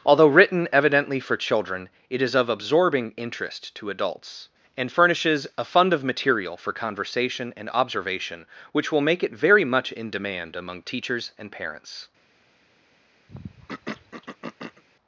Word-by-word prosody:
Although 145 +2 +8
written 175 +2 +6
evidently 140 -1 +4
for - - -2
children 95 -2 -3 0.2
it 125 - -4
is 130 -1 0
of 125 -2 +3
absorbing 130 - +1
interest 120 0 -9
to - - -9
adults, - - -8 0.3
and 125 -2 -4
furnishes 165 -4 +3
a 120 - -4
fund 180 +4 +4
of 155 -5 0
material 125 -2 -1
for - - -6
conversation 125 0 -4
and - - -12
observation - - -3 0.3
which 150 - -2
will 150 -2 +2
make 160 +5 +1
it - - -3
very 210 +1 +6
much 130 0 0
in 115 -1 -10
demand 95 -6 -7
among 90 -1 -11
teachers 120 -2 -6
and 105 -2 -15
parents. - - -11
130 Hz, 135 wpm, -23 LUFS, 115-150 Hz, 0.3 s, Although